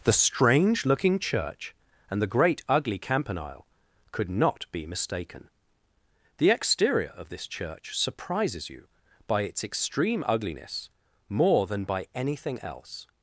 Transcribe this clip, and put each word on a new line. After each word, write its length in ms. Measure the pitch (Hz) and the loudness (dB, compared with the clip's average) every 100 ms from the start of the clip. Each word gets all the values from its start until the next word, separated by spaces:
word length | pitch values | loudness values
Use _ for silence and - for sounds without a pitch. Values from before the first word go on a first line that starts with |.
"The 100 | - | 4
strange 680 | - - - 120 135 196 226 | 4 2 4 6 6 6 2
looking 360 | - 135 185 190 | 2 4 4 2
church, 560 | - 113 73 - - _ _ _ _ | 0 -2 -2 -8 -16 _ _ _ _
and 100 | 101 | -2
the 140 | 104 | 0
great 300 | 117 175 156 - | 4 2 2 0
ugly 300 | 147 143 98 | 0 0 -6
campanile, 680 | - 135 147 90 73 65 _ _ _ _ _ | -2 -2 -2 -6 -8 -14 _ _ _ _ _
could 200 | - 87 | -4 -2
not 340 | 95 156 - - | 2 0 0 -10
be 160 | 85 78 | -10 -8
mistaken. 640 | 87 - 90 85 - - _ _ _ _ _ _ _ _ - | -8 -6 -6 -8 -14 -20 _ _ _ _ _ _ _ _ 2
The 100 | 165 | 4
exterior 640 | 226 - - 240 185 78 | 4 2 2 4 2 -2
of 160 | - 85 | -10 -12
this 160 | 87 | -12
church 500 | - - 85 78 - | -12 -8 -8 -8 -10
surprises 720 | - - - - 180 196 85 - | -4 -4 -6 -6 -2 -2 -4 -10
you 200 | 64 76 _ _ _ - | -14 -20 _ _ _ -2
by 160 | 104 | 0
its 200 | 101 - | 0 -4
extreme 600 | 104 - - - 190 233 110 | -6 -4 -4 0 0 0 0
ugliness, 640 | 113 101 69 - - - _ _ _ _ | 0 0 -6 -10 -12 -12 _ _ _ _
more 400 | 101 180 143 95 | 2 4 4 2
than 160 | 101 | -2
by 240 | 98 95 - | -2 -4 -4
anything 440 | 123 131 147 151 123 | -4 -4 -4 -6 -8
else." 500 | 85 64 - - - _ | -8 -12 -14 -18 -18 _